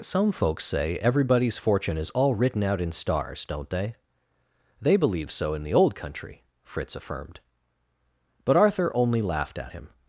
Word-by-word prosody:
Some 205 -1 +3
folks 80 - 0
say 80 +4 +1
everybody's 125 -2 +2
fortune 100 -6 0
is 80 0 -2
all 135 +2 +2
written 120 -2 0
out 100 -2 -1
in 85 -1 -3
stars, 80 - -2
don't 75 0 -8
they?" 100 +5 -4 0.9
"They 200 - +5
believe 90 - -1
so 75 - 0
in 75 -1 -6
the 75 - -7
old - - +5
country," - - -12 0.2
Fritz - - -7
affirmed. - - -11 1.0
But 135 - +4
Arthur 200 -4 +4
only 120 -2 +2
laughed 80 -8 -4
at - - -11
him. - - -15
105 Hz, 165 wpm, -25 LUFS, 80-130 Hz, 1.0 s, They